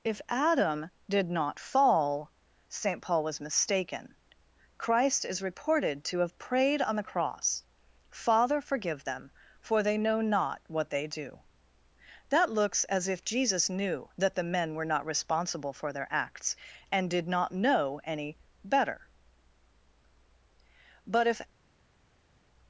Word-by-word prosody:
If 220 -2 -2
Adam 240 - +2 0.2
did 195 -3 +2
not 160 -4 -2
fall 150 - +3 0.4
Saint 200 -5 -3
Paul 170 -3 +1
was 155 -1 -4
mistaken. 170 +5 0 0.6
Christ 245 +4 +3
is 190 +1 -4
reported 190 - -1
to 180 - -2
have 175 -1 -1
prayed 265 +3 +2
on 220 - +1
the 210 -1 -2
cross, - - -1 0.5
"Father, 240 +6 +3
forgive 180 - -3
them, 135 +1 -7 0.3
for 220 -1 +2
they 210 +1 +1
know 220 +1 +2
not 210 -3 +1
what 160 -1 -3
they 145 +1 -2
do." 155 -1 -9 0.9
That 330 +4 +5
looks 210 -2 +2
as 190 -1 0
if 185 -1 -3
Jesus 220 -8 +3
knew 190 0 -3
that 195 +1 +2
the 175 -2 -2
men 170 -3 0
were 160 0 -4
not 150 -2 +1
responsible 160 -1 -1
for 145 +2 -6
their 140 -1 -5
acts, - - -1 0.4
and 190 -2 +2
did 175 -1 -1
not 180 0 +1
know 185 - +2
any 150 -1 -6 0.2
better. 275 +8 +1 2.0
But 235 0 +3
if 230 -1 +1
185 Hz, 135 wpm, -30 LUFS, 155-225 Hz, 2.0 s, That